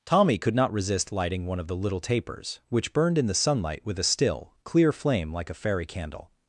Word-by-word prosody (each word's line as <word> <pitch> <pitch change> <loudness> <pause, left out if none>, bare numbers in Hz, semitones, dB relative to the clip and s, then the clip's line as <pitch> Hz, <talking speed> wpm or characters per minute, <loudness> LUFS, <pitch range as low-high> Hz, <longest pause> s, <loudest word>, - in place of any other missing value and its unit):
Tommy 195 -5 +5
could 115 - 0
not 130 -2 +3
resist 100 -2 -1
lighting 90 -2 -3
one 90 0 -4
of 85 - -8
the 90 - -5
little 95 +1 -3
tapers, 120 +4 -4
which 115 -2 -1
burned 160 +1 +3
in 125 - +2
the 95 - -2
sunlight 90 - +1
with - - -6
a - - -3
still, - - +2
clear 165 -2 +5
flame 115 - -1
like 85 0 -7
a - - -10
fairy 95 -5 -2
candle. 80 -4 -11
100 Hz, 220 wpm, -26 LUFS, 90-130 Hz, -, Tommy